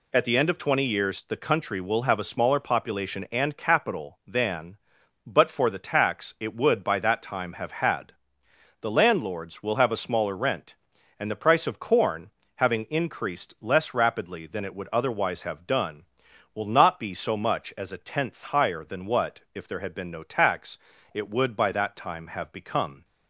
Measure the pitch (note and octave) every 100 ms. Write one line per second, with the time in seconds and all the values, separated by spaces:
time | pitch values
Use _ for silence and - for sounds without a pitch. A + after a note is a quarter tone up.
0 | _ B2+ A#2+ A#2+ D#3+ E3+ D3 C3+ C3+ G2+
1 | G2 F#2 - G#2+ - D#3 - G2 F#2 A2
2 | C3 G#2 G2+ - A#2+ C#3+ - A#2 A#2 G2
3 | F#2+ G2 - A#2 C#3+ C#3 - D#3+ - F2
4 | D2 _ - A2+ A2+ E2+ E2+ G2+ _ _
5 | _ _ - G#2+ D#3 - A#2+ F#2+ - D#3
6 | G#2 - - - A2 G#2+ C#3+ A2+ G2 G2+
7 | A2 A2+ - G2 F2+ E2+ F2 - B2+ D#2
8 | - _ _ _ _ _ _ _ A2 A#2
9 | A3+ G3+ G#2 E2+ E2 - G#2+ A2+ B2 A2+
10 | - A2+ G#2 F#2+ C3 E2+ - _ _ _
11 | _ _ G#2 G#2+ D#3 E3 - - - A#3+
12 | B2 E2 E2+ _ _ - B2+ A2+ A2 D#3
13 | E3+ - G#2+ F2 - - G#2+ D3+ - B2+
14 | A#2 A2+ F2+ F2 D#2+ G#2+ G2 F#2+ F#2+ A#2
15 | C3 G#2 F#2+ F2+ F2 D#2+ F2 C3 F2 D2
16 | _ _ _ - _ G#2+ G#2 B2 F3 -
17 | A2 F2 - A2 A2 E2+ - - F#2+ F#2+
18 | - D3 B2 - - C#3+ B2 E2 D2+ F#2+
19 | F#2+ A#2 D#2+ - _ G2 - F#2 F#2+ F2
20 | F2+ E2 D#2+ - D3+ F2 - - _ _
21 | _ G#2 G2+ A2 C3 G#2+ G#2 G2+ G2+ -
22 | F#2+ E2 D#2+ - E2 F#2 - D3 E2+ C#2
23 | _ _